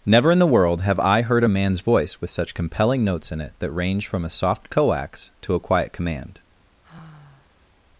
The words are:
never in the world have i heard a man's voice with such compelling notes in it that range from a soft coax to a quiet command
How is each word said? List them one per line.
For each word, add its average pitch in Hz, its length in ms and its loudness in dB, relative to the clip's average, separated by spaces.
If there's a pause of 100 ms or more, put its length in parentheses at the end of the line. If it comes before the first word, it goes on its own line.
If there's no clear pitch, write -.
never 120 280 4
in 180 80 4
the 180 80 4
world 90 340 4
have 98 180 0
i 101 220 2
heard 117 220 2
a 117 60 4
man's 98 340 0
voice 98 400 0
with 87 80 -8
such - 260 -6
compelling 113 480 0
notes 90 300 -4
in 78 80 -6
it 73 180 -10
that 76 140 -6
range 92 340 -2
from 87 180 -4
a 80 60 -6
soft - 400 -4
coax 87 640 -2 (100)
to 90 120 -2
a 85 60 0
quiet 90 320 -2
command 82 460 -8 (1600)